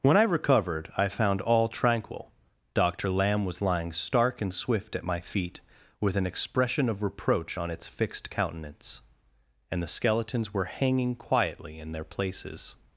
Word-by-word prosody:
When 140 +7 +8
I 215 - +9
recovered, 120 - +2
I 100 - +3
found 100 -1 +1
all 115 -1 +4
tranquil. 115 -1 0 0.4
Doctor 90 +2 +2
Lamb 100 +2 +2
was 90 0 -5
lying 85 -4 0
stark 120 - +2
and 95 -3 -1
swift 110 +3 -1
at - - -3
my 85 -1 -2
feet, 90 0 -4 0.4
with 100 -2 +1
an 95 -1 +2
expression 125 - +1
of 105 -2 -3
reproach 90 -3 -1
on 85 0 -3
its 85 - -6
fixed - - -3
countenance; 75 -2 -5 0.7
and 90 -2 -1
the 85 - -4
skeletons 110 -1 +1
were 95 -2 0
hanging 130 +2 +1
quietly 80 -9 -1
in 80 0 -9
their 80 0 -6
places. 95 +2 -5
100 Hz, 160 wpm, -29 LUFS, 90-115 Hz, 0.7 s, I